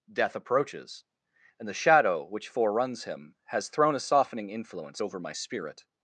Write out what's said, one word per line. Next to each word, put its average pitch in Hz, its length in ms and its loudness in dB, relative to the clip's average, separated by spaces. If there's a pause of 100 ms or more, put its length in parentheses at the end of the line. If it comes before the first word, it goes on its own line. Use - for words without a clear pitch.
(100)
Death 107 240 -2
approaches; 110 680 -4 (560)
and 110 100 -8
the 98 60 -8
shadow 104 500 6
which 101 240 -10
foreruns 117 540 0
him 76 320 -12 (140)
has 104 200 -4
thrown 151 240 2
a 135 60 -4
softening 123 500 0
influence 95 500 -12
over 95 220 -6
my 78 140 -10
spirit. 80 500 -10 (200)